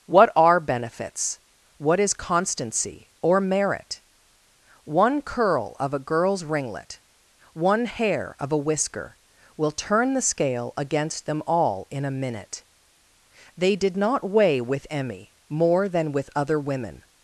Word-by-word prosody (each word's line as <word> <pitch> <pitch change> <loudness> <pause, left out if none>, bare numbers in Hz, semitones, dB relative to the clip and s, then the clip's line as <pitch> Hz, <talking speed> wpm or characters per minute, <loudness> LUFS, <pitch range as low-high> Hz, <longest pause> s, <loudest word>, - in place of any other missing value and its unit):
What 195 +7 +9
are 170 +2 +8
benefits, 120 -7 -4 0.4
what 160 +5 +2
is 205 -2 +3
constancy, 170 - -2
or 180 +4 +5
merit? 195 0 -1 0.8
One 215 - +3
curl 235 -7 -1
of 140 +1 -3
a 145 - -1
girl's 170 +7 0
ringlet, 150 -6 -6 0.5
one 195 +8 +2
hair 210 -5 -2
of 140 - -6
a 155 - +1
whisker, 155 0 -2 0.4
will 150 -1 0
turn 225 - +1
the 260 - 0
scale 125 - 0
against 150 +2 -3
them 155 0 -4
all 155 - +1
in 140 -1 -5
a 135 -1 -5
minute. 120 -8 -8 0.9
They 185 +3 +3
did 195 0 -1
not 210 +1 +1
weigh 195 - +4
with 135 +3 -4
Emmy 130 -10 -7 0.2
more 170 +6 +3
than 165 -5 -1
with 140 -1 -3
other 145 +2 0
women. 125 - -6
160 Hz, 140 wpm, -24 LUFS, 140-195 Hz, 0.9 s, What